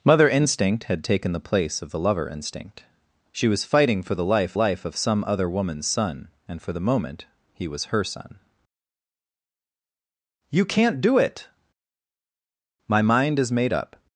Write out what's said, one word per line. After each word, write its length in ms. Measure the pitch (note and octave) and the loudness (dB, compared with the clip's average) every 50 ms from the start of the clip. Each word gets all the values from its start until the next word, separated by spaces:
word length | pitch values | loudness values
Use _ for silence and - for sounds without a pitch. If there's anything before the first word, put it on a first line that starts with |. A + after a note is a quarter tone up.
| _ | _
Mother 260 | C#3 D#3 D#3 D#3 C3+ | 6 6 6 6 4
instinct 560 | A#2+ C#3 D3 C#3 - - G2+ F#2+ G#2+ A2+ - | 4 2 2 0 0 0 0 0 0 -2 -2
had 180 | - F#2+ E2 D#2 | -4 -4 -4 0
taken 280 | - G2+ F#2+ - F#2 | 0 0 0 0 -2
the 80 | F2 E2 | -4 -4
place 420 | - - - G2 E2+ D2+ - - | -4 -2 0 0 0 -2 -6 -10
of 100 | E2 C#2+ | -10 -8
the 80 | - E2 | -8 -2
lover 280 | F2 G2+ G#2+ E2+ D2 | 0 0 0 0 -4
instinct. 580 | - D#2 D2+ D2+ - - - - G2+ _ - - _ _ _ _ _ _ _ _ _ | -6 -8 -10 -12 -12 -12 -12 -16 -16 _ -20 -20 _ _ _ _ _ _ _ _ _
She 160 | _ - B2+ | _ 0 2
was 180 | A2+ G#2 G2 - | 2 2 0 0
fighting 360 | - - D3 D3 B2+ G#2+ F#2 F2 | 2 4 4 4 4 0 -2 -2
for 120 | - G#2 | -4 -4
the 100 | F2 F2 | -2 0
life 320 | F#2 A2 G#2+ F#2 F2 - | 0 2 0 0 0 0
life 320 | G2+ A2+ G#2 F2+ - - | 0 0 0 0 -4 -6
of 120 | E2+ - | -8 -8
some 280 | - - A#2+ G#2+ G#2 F#2+ | -4 -2 0 0 0 0
other 240 | - G#2 F#2+ F#2 F2 | -2 -2 -2 -2 -2
woman's 380 | F2 G2 G2 F2 D#2 D2+ D2 | -2 -4 -4 -4 -6 -6 -6
son, 420 | - - A#2+ A2 F#2 D2+ C2 C#2+ D#2+ _ _ _ | -4 -2 -2 -2 -4 -4 -8 -14 -18 _ _ _
and 140 | - E2+ E2 | -12 -12 -10
for 120 | - - E2+ | -8 -8 -6
the 80 | E2+ | -4
moment 440 | F2+ A2+ C3 B2 D#2+ C2+ D2+ - - _ _ _ _ _ _ | -2 0 0 -2 -2 -6 -10 -14 -18 _ _ _ _ _ _
he 140 | _ F#2 | _ -8
was 180 | D#2 C#2+ C#2+ - | -8 -6 -8 -6
her 180 | - - G#2+ F#2+ | -4 -2 -2 -2
son. 360 | - - - - - - - _ _ _ _ _ _ _ _ _ _ _ _ _ _ _ _ _ _ _ _ _ _ _ _ _ _ _ _ _ _ _ _ _ _ _ _ _ _ _ _ _ _ | -4 -8 -14 -16 -18 -20 -20 _ _ _ _ _ _ _ _ _ _ _ _ _ _ _ _ _ _ _ _ _ _ _ _ _ _ _ _ _ _ _ _ _ _ _ _ _ _ _ _ _ _
"You 140 | - F3 G3+ | 0 0 0
can't 360 | - - G#3+ A3+ A#3+ D3 C3 | 2 2 2 2 2 0 2
do 180 | B2+ A3 C4+ B3 | 2 4 4 4
it!" 300 | B2+ - - - - - _ _ _ _ _ _ _ _ _ _ _ _ _ _ _ _ _ _ _ _ _ _ _ _ _ _ _ | 2 2 -2 -10 -20 -20 _ _ _ _ _ _ _ _ _ _ _ _ _ _ _ _ _ _ _ _ _ _ _ _ _ _ _
"My 140 | - G#2+ G#2+ | 2 2 4
mind 380 | G#2+ G#2+ A#2 B2 C3+ D3+ D3+ C#3 | 4 6 4 4 4 2 2 0
is 120 | C3 A#2 | 0 0
made 220 | A#2+ A#2+ B2 B2 F#2+ | 0 0 0 0 0
up." 240 | C#2+ - _ - _ _ _ _ | -2 -4 _ -16 _ _ _ _